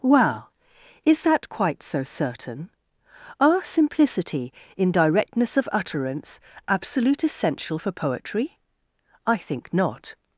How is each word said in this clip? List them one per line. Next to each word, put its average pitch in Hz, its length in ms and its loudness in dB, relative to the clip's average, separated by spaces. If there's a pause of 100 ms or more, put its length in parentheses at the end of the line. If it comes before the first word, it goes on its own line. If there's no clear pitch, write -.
Well, 208 500 2 (540)
is 311 160 4
that 320 260 2
quite 175 360 -2
so 139 200 -4
certain? 131 680 -6 (680)
Are 330 240 4
simplicity 185 880 0 (240)
in 185 160 2
directness 175 680 2
of 269 140 0
utterance 143 680 -4 (280)
absolute 240 560 0
essential - 540 -2
for - 160 -4
poetry? - 680 -4 (680)
I 226 80 2
think - 380 -8
not. 160 420 -2 (240)